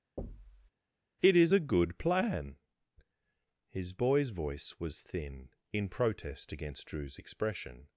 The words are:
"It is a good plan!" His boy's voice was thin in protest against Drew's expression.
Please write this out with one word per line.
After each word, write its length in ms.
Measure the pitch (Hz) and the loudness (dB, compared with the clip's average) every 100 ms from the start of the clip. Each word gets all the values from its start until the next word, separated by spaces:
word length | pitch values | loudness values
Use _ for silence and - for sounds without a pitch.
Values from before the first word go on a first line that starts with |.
| _ - - - - - _ _ _ _ _ _ | _ -10 -10 -12 -20 -20 _ _ _ _ _ _
"It 140 | 190 175 | 6 8
is 180 | 170 | 6
a 80 | 196 | 4
good 380 | 143 92 87 - | 4 4 4 2
plan!" 580 | 165 180 233 107 69 67 _ _ _ _ _ _ _ _ _ _ _ | 0 2 0 -2 -6 -12 _ _ _ _ _ _ _ _ _ _ _
His 260 | 95 90 | -8 -6
boy's 380 | 92 123 143 135 | 0 4 4 2
voice 500 | 92 76 71 - - | -2 -4 -4 -8 -6
was 200 | 82 - | -6 -6
thin 500 | - 90 73 67 65 _ _ | -6 -6 -6 -10 -16 _ _
in 160 | 104 98 | -4 -4
protest 640 | - 120 - 73 67 - | 0 0 0 -8 -10 -10
against 340 | 76 76 71 - | -8 -8 -8 -8
Drew's 320 | 78 71 - | -8 -8 -10
expression. 680 | - - 107 101 69 62 69 | -16 -4 -4 -4 -12 -16 -20